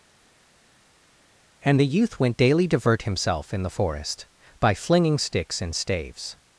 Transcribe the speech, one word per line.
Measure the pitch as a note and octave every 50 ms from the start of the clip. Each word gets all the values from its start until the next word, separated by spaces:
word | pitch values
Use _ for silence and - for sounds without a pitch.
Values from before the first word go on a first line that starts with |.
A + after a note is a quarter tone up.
| _ _ _ _ _ _ _ _ _ _ _ _ _ _ _ _ _ _ _ _ _ _ _ _ _ _ _ _ _ _ _ _ -
And | C#3+ C#3+ C3+
the | C#3+
youth | C#3 C#3 G3 A#3 G#3+ - -
went | C3+ B2 A#2
daily | - B2+ B2+ D3 E3 F#3
divert | E3 D#3+ B2+ - A#2+ A2+ -
himself | - G#2+ F#2+ - - - G2+ - - - -
in | G2
the | F#2
forest, | F2 - - G#2 E2+ D2 D2 D#2 - - - - _ _ _ _ - - _
by | - A2+ G2
flinging | - - - E3+ F3 E3+ D#3+ D3+
sticks | C#3 - - - F#2+ E2 - - -
and | F#2+ E2+ D#2+
staves. | - - - G2 E2+ C#2+ C2 - - - - - _ _ _ _